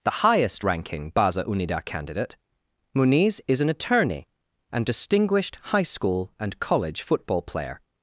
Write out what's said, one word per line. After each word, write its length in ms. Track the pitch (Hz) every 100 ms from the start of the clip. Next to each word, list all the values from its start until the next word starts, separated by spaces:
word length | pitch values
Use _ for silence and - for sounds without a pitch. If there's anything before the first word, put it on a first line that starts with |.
The 180 | - -
highest 400 | 214 226 110 -
ranking 480 | 98 85 - 78 76
Baza 320 | 113 98 90
Unida 400 | 98 98 87 80
Candidate, 540 | - 80 73 78 123 - _ _ _ _ _
Muniz 460 | 135 131 139 208 202 -
is 100 | 131
an 100 | 147
attorney 600 | 156 - 240 147 73 - _ _ _ _
and 140 | 120
distinguished 720 | 113 120 - 202 208 196 - -
high 220 | - 202
school 480 | 180 - 98 92 92 _
and 200 | 104 -
college 400 | - 156 82 80
football 400 | - 156 - 90
player. 400 | - 87 67 - _ _